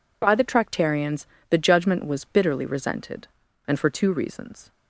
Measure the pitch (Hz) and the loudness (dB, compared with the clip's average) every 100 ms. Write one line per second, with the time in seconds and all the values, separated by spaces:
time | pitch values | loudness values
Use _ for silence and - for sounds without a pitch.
0 | _ _ 208 214 254 240 220 - 160 151 | _ _ 2 2 2 0 0 0 0 0
1 | 147 151 - _ _ 165 170 175 180 180 | -2 -6 -8 _ _ 2 4 4 4 -2
2 | 151 139 - 202 185 131 135 139 - - | -4 -6 0 0 2 -2 -4 -4 -4 -8
3 | - - - _ _ _ - 143 151 - | -10 -14 -14 _ _ _ -6 0 0 0
4 | 196 160 - - - - - _ | -2 0 -6 -8 -16 -18 -20 _